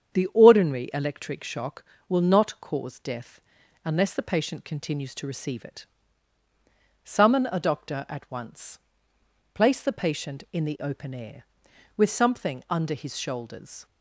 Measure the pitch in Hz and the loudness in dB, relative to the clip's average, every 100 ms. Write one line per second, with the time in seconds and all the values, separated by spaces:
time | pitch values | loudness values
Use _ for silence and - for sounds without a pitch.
0 | _ 185 185 220 226 208 170 127 123 143 | _ -2 0 10 10 10 4 -2 -6 -4
1 | 143 - - 147 - - 127 - _ _ | -4 -8 -10 -10 -8 -8 -8 -10 _ _
2 | _ 180 175 196 208 - - 143 127 - | _ 0 6 4 4 -6 -6 -6 -6 -10
3 | - 120 - - _ _ _ _ 160 156 | -10 -10 -12 -20 _ _ _ _ -4 0
4 | 190 - - 170 - 156 - 147 - 147 | 0 -2 -2 -2 -2 -10 -10 -10 -6 -6
5 | 135 - 139 131 - 120 - - - _ | -6 -10 -10 -8 -8 -8 -12 -18 -20 _
6 | _ _ _ _ _ _ _ _ _ _ | _ _ _ _ _ _ _ _ _ _
7 | - - 214 269 254 170 170 151 - 139 | -6 4 4 4 0 -2 -2 -2 -4 -8
8 | - 143 - 127 117 - - - _ _ | -8 -12 -10 -12 -12 -14 -18 -18 _ _
9 | _ _ _ _ _ - 226 262 - - | _ _ _ _ _ 2 2 4 -4 -2
10 | 175 147 - 135 - 175 151 147 143 135 | -4 -4 -8 -12 -8 -4 -4 -4 -6 -8
11 | 139 127 107 123 _ _ _ - _ - | -10 -12 -12 -16 _ _ _ -20 _ 0
12 | 208 - 240 247 165 127 - 170 160 147 | 0 4 2 2 -6 -8 -6 -4 -2 -6
13 | 135 - - 127 117 - - - - _ | -8 -10 -8 -8 -8 -16 -16 -20 -20 _